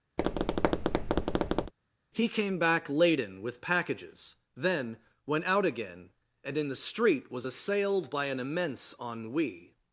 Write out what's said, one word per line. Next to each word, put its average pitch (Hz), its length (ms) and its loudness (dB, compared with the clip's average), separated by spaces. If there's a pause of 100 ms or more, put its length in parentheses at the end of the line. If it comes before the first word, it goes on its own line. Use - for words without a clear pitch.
(2250)
He 226 120 4
came 196 320 0
back 165 320 4
laden 139 500 4
with 120 180 -6
packages, 135 760 -4 (200)
then 131 420 -2 (280)
went 156 200 0
out 190 200 4
again, 95 460 -4 (340)
and 139 140 -4
in 151 100 -2
the 131 80 -4
street 185 560 0
was 123 140 -6
assailed 190 680 0
by 143 160 -2
an 135 140 -2
immense 143 580 -2
ennui. 113 760 -4 (180)